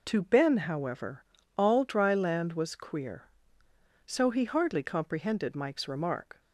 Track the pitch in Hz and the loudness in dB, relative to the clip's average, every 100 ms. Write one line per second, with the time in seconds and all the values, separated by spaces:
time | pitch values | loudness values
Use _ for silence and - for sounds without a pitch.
0 | - 220 180 240 320 240 151 151 135 120 | 0 -2 4 6 6 2 0 -4 -4 -6
1 | 104 135 _ _ _ - 208 240 262 214 | -8 -10 _ _ _ 2 4 4 2 2
2 | 196 196 180 165 170 165 165 - - 156 | 2 2 0 -2 -2 -4 -4 -6 -8 -8
3 | 127 85 - _ _ _ _ _ _ _ | -8 -12 -16 _ _ _ _ _ _ _
4 | - - 254 240 233 311 339 151 - 170 | -10 0 0 2 0 0 0 -2 -2 -4
5 | 156 160 214 220 - 143 139 135 - 135 | -2 -4 -2 -2 -4 -4 -8 -8 -8 -4
6 | 170 147 - - _ | -2 -4 -6 -20 _